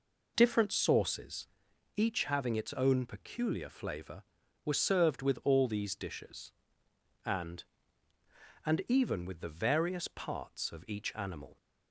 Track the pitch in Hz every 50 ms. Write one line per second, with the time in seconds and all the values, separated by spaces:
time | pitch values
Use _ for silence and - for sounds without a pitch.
0 | _ _ _ _ _ _ _ - 233 233 - 240 214 202 - - - - 143 113
1 | 95 - - - - 71 - - - _ _ _ _ _ _ _ _ _ _ -
2 | 214 226 226 - - - 143 143 123 123 113 110 107 - - - 131 135 131 127
3 | 127 - - - _ - - - 240 226 131 90 76 69 - - - 92 76 78
4 | 80 - 78 95 - _ _ _ _ _ _ _ _ 151 143 - - - 196 185
5 | 170 160 143 - 135 135 131 - _ 143 135 135 131 117 110 104 104 98 - _
6 | - 85 - - - - - - - - _ _ _ _ _ _ _ _ _ _
7 | _ _ _ _ _ 120 101 92 85 82 87 87 - _ _ _ _ _ _ _
8 | _ _ _ _ _ _ _ - - - - - _ 156 156 160 - - 240 269
9 | 254 156 110 90 87 92 90 85 - 85 78 82 110 120 143 156 170 175 185 180
10 | - - _ - - - 120 76 65 - _ - - - - 80 82 - 104 104
11 | - - - 110 101 95 90 76 69 67 - _ _ _ _ _ _ _